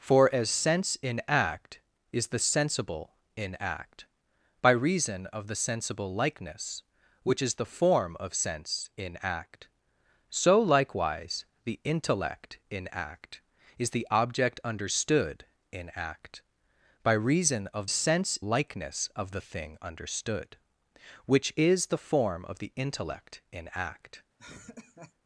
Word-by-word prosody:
For 135 -1 +7
as 120 -4 +2
sense 170 - +3
in 120 -3 -2
act - - +1 0.3
is 120 -2 -1
the 120 - -2
sensible 150 +2 +1 0.2
in 100 -4 -6
act, - - -7 0.5
by 125 - +9
reason 125 - +1
of 110 0 -9
the 110 +1 -7
sensible 100 -4 -2
likeness 145 +8 -3 0.4
which 130 - +1
is 130 -4 +1
the 120 -1 -5
form 170 - +3
of - - -8
sense - - -1
in 90 -3 -9
act, - - -6 0.6
so 185 +5 +6
likewise 140 - +2 0.2
the 115 -3 -5
intellect 155 +1 -2
in 95 -2 -7
act 90 -5 -10 0.4
is 120 -1 -1
the 120 -1 -2
object 120 +1 +2
understood 105 -5 +1 0.3
in 90 -3 -11
act, - - -9 0.6
by 115 - +6
reason 130 - +3
of 105 +1 -7
sense 175 +5 +3
likeness 115 +9 -2
of 100 -2 -6
the 95 - -5
thing 80 -5 -10
understood, 85 -4 -6 0.7
which 135 +2 +4
is 175 +3 +5
the 170 - -1
form 105 - 0
of 100 - -11
the 105 - -10
intellect 135 +2 -6
in - - -12
act. - - -8
120 Hz, 130 wpm, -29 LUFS, 100-145 Hz, 0.7 s, by